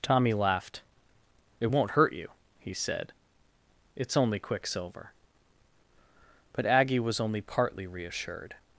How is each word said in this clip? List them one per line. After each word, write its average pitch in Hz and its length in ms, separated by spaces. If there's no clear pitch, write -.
Tommy 127 320
laughed. 98 480
"It 120 80
won't 120 260
hurt 147 220
you," 82 160
he 92 140
said. - 400
"It's - 200
only 113 240
quicksilver." - 720
But 127 120
Aggie 131 340
was 113 200
only 107 220
partly 110 440
reassured. 87 680